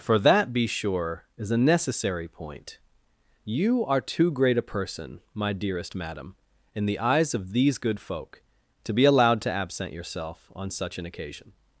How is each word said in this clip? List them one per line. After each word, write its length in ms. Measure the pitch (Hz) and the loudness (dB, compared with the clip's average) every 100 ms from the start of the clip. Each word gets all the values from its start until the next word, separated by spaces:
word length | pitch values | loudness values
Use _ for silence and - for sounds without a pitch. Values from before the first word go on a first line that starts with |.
For 160 | - 110 | 2 4
that 340 | 117 196 156 | 6 4 2
be 140 | 120 | 0
sure 600 | 117 - 104 92 82 82 _ - | -2 -2 -2 -2 -4 -6 _ -10
is 140 | 104 | -2
a 60 | 117 | 2
necessary 680 | 131 170 - - 101 87 82 | 4 4 0 -2 -4 -4 -8
point. 520 | - 76 69 - - _ _ _ _ _ _ | -12 -12 -12 -16 -20 _ _ _ _ _ _
You 400 | 107 117 208 247 | -6 0 2 0
are 160 | 165 135 | 2 -2
too 300 | - - 175 | -2 2 2
great 260 | 131 131 117 | 4 4 4
a 60 | |
person, 560 | - 104 95 - 73 62 _ | 0 -4 -4 -8 -12 -14 _
my 180 | 104 104 | -4 -2
dearest 400 | 98 98 90 85 | 0 -2 -4 -4
madam, 400 | 95 82 76 69 - _ _ _ | -8 -8 -10 -14 -18 _ _ _
in 140 | 107 104 | -4 -2
the 100 | 95 | 0
eyes 380 | 117 147 160 | 2 2 2
of 180 | 110 92 | -2 -2
these 240 | 113 139 127 | 2 2 2
good 220 | 117 107 | -2 -4
folk 420 | - 85 - - _ _ _ _ | -6 -8 -8 -18 _ _ _ _
to 100 | - | -2
be 120 | 107 | 4
allowed 360 | 139 139 117 117 | 6 6 6 4
to 100 | 120 | 0
absent 420 | 95 92 - 95 | -2 -4 -6 -8
yourself 460 | 82 - 90 80 82 _ | -8 -10 -8 -8 -10 _
on 160 | - 95 | -10 -8
such 260 | - 90 - | -6 -6 -6
an 80 | |
occasion. 460 | 87 - 76 - - _ _ _ | -10 -10 -10 -12 -18 _ _ _